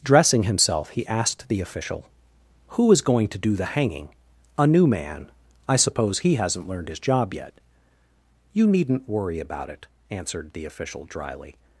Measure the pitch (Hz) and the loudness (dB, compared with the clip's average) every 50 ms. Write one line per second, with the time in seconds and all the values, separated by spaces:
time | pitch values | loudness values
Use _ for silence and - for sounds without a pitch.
0 | - - 139 151 165 - - 117 98 107 101 90 - - 87 78 76 - - 123 | 4 6 6 6 6 6 2 2 2 0 2 0 0 0 0 -4 -6 -6 -8 -8
1 | 113 - 110 113 113 - - - - - 113 98 90 - - 85 - - 87 - | -6 -4 -4 -2 -2 -2 -4 -6 -6 -4 -4 -4 -4 -6 -8 -10 -8 -8 -10 -10
2 | - _ _ _ _ _ _ _ _ _ _ _ _ _ - - 240 226 202 151 | -12 _ _ _ _ _ _ _ _ _ _ _ _ _ 0 2 6 6 6 6
3 | - - 123 117 110 104 - 98 92 110 104 92 92 - - 147 139 107 80 71 | 6 2 2 2 2 0 -2 -2 0 0 0 0 -2 -2 0 0 0 0 -2 -6
4 | 73 - _ _ _ _ _ _ _ _ _ - 143 151 156 175 185 143 110 87 | -12 -16 _ _ _ _ _ _ _ _ _ 2 4 6 6 6 6 4 2 0
5 | 73 73 73 73 71 - _ _ _ _ _ _ _ - 135 127 - - - - | -4 -10 -12 -12 -14 -18 _ _ _ _ _ _ _ 0 2 2 2 2 2 0
6 | 113 101 98 - - 180 170 117 98 90 - 92 90 92 92 90 82 78 80 - | 0 0 0 0 0 0 2 2 0 -2 -4 -6 -6 -8 -8 -8 -8 -8 -10 -6
7 | - 135 131 131 117 95 85 71 65 65 _ _ _ _ _ _ _ _ _ _ | -2 0 0 0 0 -2 -6 -12 -12 -14 _ _ _ _ _ _ _ _ _ _
8 | _ _ _ _ _ _ _ _ _ _ _ 208 226 214 196 185 165 127 131 127 | _ _ _ _ _ _ _ _ _ _ _ 2 2 4 4 2 2 0 0 -2
9 | - - 104 107 98 90 82 80 80 78 78 71 69 - 73 _ - _ _ _ | -2 -4 -4 -2 -2 -2 -4 -6 -8 -8 -10 -10 -10 -12 -12 _ -20 _ _ _
10 | _ _ 107 95 82 - - 85 78 78 - 82 78 73 - - 82 - - - | _ _ -10 -10 -8 -8 -8 -10 -10 -10 -12 -12 -12 -12 -10 -10 -12 -10 -10 -14
11 | 73 - - 80 73 69 67 69 71 - - _ _ _ _ _ | -14 -12 -12 -10 -10 -10 -10 -12 -14 -18 -20 _ _ _ _ _